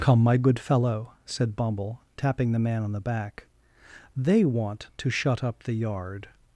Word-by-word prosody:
"Come, 125 Hz, -5 st, +7 dB
my 120 Hz, +1 st, +6 dB
good 125 Hz, -1 st, +4 dB
fellow!" 120 Hz, -1 st, 0 dB
said 115 Hz, -4 st, -2 dB
Bumble, 110 Hz, 0 st, -4 dB, 0.2 s
tapping 130 Hz, -4 st, 0 dB
the 115 Hz, 0 st, +1 dB
man 115 Hz, -1 st, -1 dB
on 105 Hz, -1 st, -4 dB
the 105 Hz, -, -4 dB
back. 105 Hz, -1 st, -5 dB, 0.7 s
"They 185 Hz, +12 st, +5 dB
want 110 Hz, -, -1 dB
to 130 Hz, -, -2 dB
shut 130 Hz, 0 st, +1 dB
up 120 Hz, -2 st, -4 dB
the 120 Hz, 0 st, -4 dB
yard." 100 Hz, -3 st, -5 dB
115 Hz, 175 wpm, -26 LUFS, 110-125 Hz, 0.7 s, Come